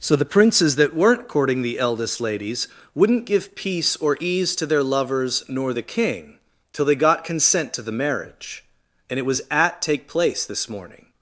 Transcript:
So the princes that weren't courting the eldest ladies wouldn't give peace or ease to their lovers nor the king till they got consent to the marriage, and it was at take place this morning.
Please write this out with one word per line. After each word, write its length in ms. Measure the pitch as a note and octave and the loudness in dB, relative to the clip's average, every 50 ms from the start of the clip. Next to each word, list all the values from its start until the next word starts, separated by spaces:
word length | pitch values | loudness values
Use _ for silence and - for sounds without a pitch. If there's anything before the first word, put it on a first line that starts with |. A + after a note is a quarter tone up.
So 140 | - - D#3 | 4 2 2
the 100 | C3+ D3+ | 2 2
princes 520 | - - G3 G#3+ A3+ G#3+ - F3 D3+ C3 | 2 4 6 6 6 6 4 4 4 4
that 180 | C#3+ D3 C#3+ D#3+ | 4 2 2 2
weren't 320 | E3 F3+ A3+ B3 A#3 - | 2 4 4 4 2 -2
courting 340 | - - D3+ C#3 C3 B2+ B2+ | -2 0 0 2 2 0 0
the 160 | B2 A#2+ A#2+ | -2 -4 -2
eldest 420 | - B2+ A#2+ A#2 A2 A#2 G#2+ - - | 0 0 0 0 0 -2 -4 -4 -2
ladies 480 | A#2+ A2 G#2+ G2+ G#2 G#2 A#2+ - - - - - - _ _ | -2 -2 -2 -2 -4 -6 -4 -6 -6 -8 -10 -20 -20 _ _
wouldn't 320 | C#3+ F#3+ G#3+ A#3+ A#3 A#3+ | 2 4 4 4 0 0
give 260 | - G3+ F#3+ - - _ | 0 -2 -2 -2 -4 _
peace 420 | - - G3 F#3 E3+ D#3 - - | -8 -6 -4 -4 -2 -2 -2 -2
or 200 | - D#3+ D3 C#3+ - | 0 0 0 0 0
ease 360 | E3+ F3+ F3+ F#3 F#3 D#3+ - | -2 -2 0 0 0 -2 -2
to 100 | - D#3+ | -4 -2
their 160 | C#3+ D#3 D3 | 0 0 0
lovers 640 | C3+ C3+ C3+ C3+ C3+ B2 C3+ C3 C3 B2+ A#2 - - | 2 2 0 0 0 0 -2 -2 -2 -2 -2 -4 -4
nor 260 | - C3 C3 C3+ C3 | -4 -6 -4 -2 -2
the 100 | B2 A#2+ | -4 -4
king 560 | G#2+ - - A#3 A#3 F3+ A2+ F2+ D2+ D2 - _ _ _ _ _ _ _ | -6 -4 -2 -2 -2 -2 -2 -6 -10 -18 -20 _ _ _ _ _ _ _
till 140 | - - C#3+ | -4 -2 2
they 100 | C#3+ D3 | 2 2
got 260 | B2+ D#3 D#3 E3 - | 4 4 4 4 2
consent 520 | - - E3 D#3 - - - F3 D3+ A#2 - | -2 -6 -2 0 2 2 2 2 0 -2 -6
to 80 | - | -8
the 100 | G#2+ A2+ | -6 -6
marriage, 720 | G#2+ A#2 C#3 D3 C3+ G2 D#2+ - - _ - - - - _ _ _ _ _ _ _ _ _ _ | -4 -2 -2 -2 -2 -4 -6 -10 -14 _ -16 -16 -16 -16 _ _ _ _ _ _ _ _ _ _
and 80 | B2+ C3 | -6 -4
it 80 | B2+ | -2
was 160 | C3 C3 C3+ - _ | -2 -2 -4 -4 _
at 320 | D3+ D3 E3 F3 - - | 2 2 2 2 0 -4
take 260 | - - D3+ C3+ - - | -2 -2 -2 -4 -4 -6
place 380 | - E3 F3 D3+ - - - | -2 0 0 0 0 -2 -8
this 260 | - G2+ - - - | -6 -6 -8 -6 -6
morning. 380 | A2 G2+ F2+ E2+ - - _ _ _ _ | -8 -10 -10 -14 -20 -20 _ _ _ _